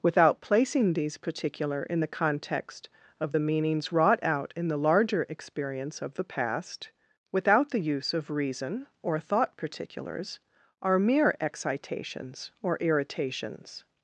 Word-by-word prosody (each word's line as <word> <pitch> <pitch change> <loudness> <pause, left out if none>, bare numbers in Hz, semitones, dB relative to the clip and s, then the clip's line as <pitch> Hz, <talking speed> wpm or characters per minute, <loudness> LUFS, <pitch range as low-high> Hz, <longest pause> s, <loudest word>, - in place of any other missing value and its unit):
Without 170 -2 +6
placing 235 - +4
these 150 -2 -2
particular 150 -3 -3
in 170 -1 -1
the 155 - 0
context 150 -2 -3 0.3
of 155 -1 -3
the 155 - +2
meanings 155 +2 0
wrought 170 +8 +6
out 145 -3 -1
in 170 0 -2
the 150 -2 0
larger 175 +6 +4
experience 140 -2 -7
of - - -6
the - - -3
past 440 0 -4 0.4
without 205 +9 +5
the 235 - +1
use 145 -3 -1
of 155 -3 -3
reason 145 - -3 0.2
or 160 -3 -1
thought 205 +7 +1
particulars - - -8 0.4
are 190 0 +4
mere 265 +9 +5
excitations 135 -3 -5
or 175 -4 0
irritations. 145 -5 -2
160 Hz, 135 wpm, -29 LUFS, 150-190 Hz, 0.4 s, Without